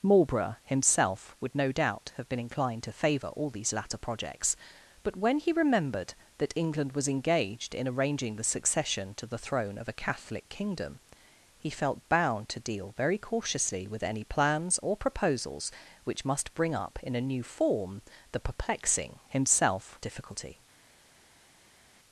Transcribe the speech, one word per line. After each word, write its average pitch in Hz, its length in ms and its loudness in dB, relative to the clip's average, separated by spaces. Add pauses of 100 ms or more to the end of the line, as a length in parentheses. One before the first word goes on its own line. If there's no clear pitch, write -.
Marlborough 135 520 6 (100)
himself 131 720 2
would 135 140 -4
no 139 180 2
doubt 127 460 0
have 123 100 -8
been 127 120 -2
inclined 120 420 -2
to 117 100 -8
favour 147 380 0
all 147 220 -2
these - 220 -2
latter 107 240 -4
projects, - 600 -4 (460)
but 208 120 -2
when 226 220 4
he 320 160 2
remembered 185 640 2 (240)
that 147 160 2
England 151 380 0
was 139 140 0
engaged 139 680 0
in 127 120 -2
arranging 131 480 0
the 107 80 -4
succession - 720 -2
to - 140 -10
the 117 100 -6
throne 107 400 -2
of 117 100 -8
a 110 60 -6
Catholic - 560 -6
kingdom, 160 500 -6 (560)
he - 140 -6
felt - 400 -2
bound 135 400 2
to - 100 -6
deal 101 380 -6
very 165 220 2
cautiously 196 680 -2
with 214 140 -6
any 110 220 -2
plans 151 580 2
or 202 160 0
proposals 120 760 -2 (320)
which - 220 -4
must 135 300 -2
bring 165 180 2
up 101 300 -4
in 127 120 -4
a 120 60 0
new 131 220 -2
form 107 580 0 (300)
the - 80 -4
perplexing - 880 -2
himself 131 720 2
difficulty. - 640 -10 (1500)